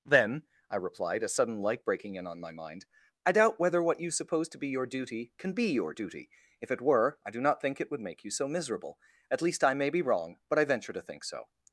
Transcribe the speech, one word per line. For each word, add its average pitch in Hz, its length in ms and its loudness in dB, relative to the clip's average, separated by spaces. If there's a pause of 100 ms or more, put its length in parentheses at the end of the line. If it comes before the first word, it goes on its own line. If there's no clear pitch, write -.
"Then," 131 380 6 (260)
I 107 60 -2
replied, 92 460 -2
a 107 60 -2
sudden 113 320 0
light 107 240 -2
breaking 98 300 -2
in 90 120 -10
on 85 140 -12
my 82 120 -12
mind, 80 340 -14 (400)
"I 185 60 4
doubt 220 280 4
whether 175 220 4
what 165 180 2
you 170 100 -6
suppose 160 380 -2
to - 100 -16
be 143 100 -4
your 131 180 -2
duty 117 500 -6
can 190 160 -6
be 214 200 0
your 90 200 0
duty. 82 400 -8 (300)
If 120 100 -10
it 123 100 -2
were, 131 440 4
I 104 60 -8
do 117 100 -6
not 143 200 2
think 139 200 -2
it 147 100 -2
would 143 80 -4
make 92 240 -8
you 101 80 -10
so 139 160 -2
miserable. 127 540 -6 (280)
At 131 140 0
least 170 220 2
I 135 100 4
may 143 160 0
be 175 120 0
wrong, 92 360 0 (100)
but 147 80 2
I 151 80 4
venture 123 280 0
to 90 100 -6
think - 220 -14
so." - 240 -12 (240)